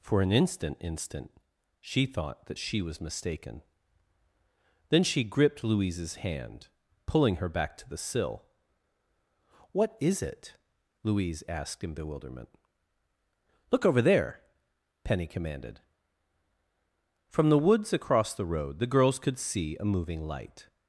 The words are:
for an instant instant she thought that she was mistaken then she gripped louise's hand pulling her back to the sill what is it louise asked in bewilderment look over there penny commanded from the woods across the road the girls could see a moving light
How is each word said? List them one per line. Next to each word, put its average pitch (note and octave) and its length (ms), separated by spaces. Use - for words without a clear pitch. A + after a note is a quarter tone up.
for G2 220
an F#2+ 100
instant A2+ 480
instant D#2+ 500
she - 260
thought D2+ 420
that - 120
she - 240
was E2 180
mistaken D#2 600
then E3+ 160
she - 180
gripped C3+ 420
louise's F#2 520
hand B1 520
pulling B2+ 300
her F2+ 120
back D#2+ 300
to - 120
the D2+ 80
sill D#2 480
what G#3+ 280
is F3 220
it - 320
louise F#2+ 460
asked D#2 340
in E2 100
bewilderment C2+ 540
look B3+ 120
over C3+ 160
there A#2 400
penny F2 240
commanded D2 540
from D#3 220
the D3+ 140
woods G#3 280
across - 420
the G2 120
road D2+ 340
the B2 140
girls C3+ 260
could C3 180
see D#2 380
a - 80
moving E2+ 380
light C#2+ 480